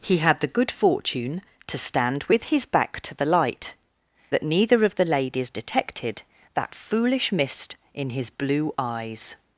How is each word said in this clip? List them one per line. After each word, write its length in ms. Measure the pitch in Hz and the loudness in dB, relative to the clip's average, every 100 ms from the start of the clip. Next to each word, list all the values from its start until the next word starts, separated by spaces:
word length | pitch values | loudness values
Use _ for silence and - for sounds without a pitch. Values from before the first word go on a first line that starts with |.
He 160 | - 180 | 0 2
had 220 | 160 151 | 4 2
the 80 | 147 | 0
good 240 | - 247 | 0 0
fortune 680 | - 196 143 - 131 120 175 _ _ - | 2 2 2 -2 -4 -4 -6 _ _ -8
to 100 | 135 | -4
stand 460 | - 139 123 139 | -2 0 0 0
with 180 | - 226 | 2 2
his 200 | - 294 | 4 -2
back 340 | - - - - | 2 2 0 -4
to 140 | - | -10
the 100 | 147 | -4
light, 500 | 143 175 131 - - - _ _ _ _ _ | 2 4 2 -2 -8 -8 _ _ _ _ _
that 140 | 135 | -2
neither 400 | 156 170 220 233 | 0 2 4 4
of 120 | 214 - | 4 2
the 80 | |
ladies 460 | 170 143 131 131 123 | 2 2 0 -4 -4
detected 720 | 113 - 139 - - 120 - _ _ _ | -6 -2 -2 -2 -6 -6 -8 _ _ _
that 200 | - - | -6 -6
foolish 580 | - - 220 240 262 - | -12 -4 0 2 0 0
mist 440 | 185 135 - - - _ | 0 0 -2 -6 -10 _
in 160 | - 139 | -8 -6
his 200 | 123 120 | -4 -6
blue 420 | - 139 143 151 - | -4 -2 0 -2 -4
eyes. 580 | 123 117 113 110 - - _ | -4 -6 -8 -6 -6 -8 _